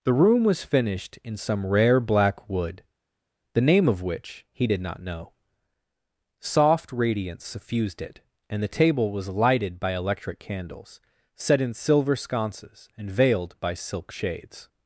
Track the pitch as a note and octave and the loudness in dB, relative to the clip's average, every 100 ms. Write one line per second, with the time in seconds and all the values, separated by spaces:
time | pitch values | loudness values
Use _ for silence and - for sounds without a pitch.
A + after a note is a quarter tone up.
0 | - B2 F#3+ A#3+ A3 F3+ - C3+ A2+ F#2+ | 2 6 6 6 4 0 0 0 2 -4
1 | - - A#2 G#2+ - G2+ F#2+ G2+ A#2 B2+ | -8 -16 -12 -8 -4 -2 2 4 6 4
2 | A2+ G#2 G2+ - - F#2 E2+ F#2 _ _ | 2 2 2 0 -6 -4 -4 -8 _ _
3 | _ _ _ _ _ C3 C3 F#3+ E3 F2+ | _ _ _ _ _ 0 4 4 4 0
4 | F2+ D#2+ - - _ _ A#2+ G2 F2+ - | -4 -6 -10 -20 _ _ 0 0 -2 -8
5 | F#2 E2 - _ _ _ _ _ _ _ | -10 -10 -12 _ _ _ _ _ _ _
6 | _ _ _ _ - D#3 D3+ D#3+ - A#2+ | _ _ _ _ -4 2 4 2 -2 -2
7 | A#2 G#2 F#2 E2 - A2 - A#2 G#2 - | -2 -2 -6 -10 -12 -14 -6 -4 -4 -6
8 | - - _ _ _ G#2+ G#2 - E3 C#3 | -12 -14 _ _ _ -6 -4 2 2 2
9 | G#2+ G2+ F#2+ F#2+ A#2+ C3 G2 F2 F#2+ F#2 | -2 -2 -6 0 2 2 -2 -4 -4 -4
10 | F#2 - - E2+ - G2 F2 - - - | -4 -4 -8 -12 -10 -8 -8 -14 -18 -20
11 | _ _ _ _ - C#3 B2+ A2+ - D3 | _ _ _ _ 0 0 0 -4 2 2
12 | C#3 C3+ - A#2+ A2 - - _ - - | 2 -4 -4 -4 -4 -8 -20 _ -20 -12
13 | G2+ F#2+ C3 G#2 F2 - E2+ F2 - F#2 | -8 2 2 2 -2 -6 -6 -6 -8 -10
14 | - - F#2+ D#2+ - - - _ | -10 -6 -6 -6 -12 -20 -20 _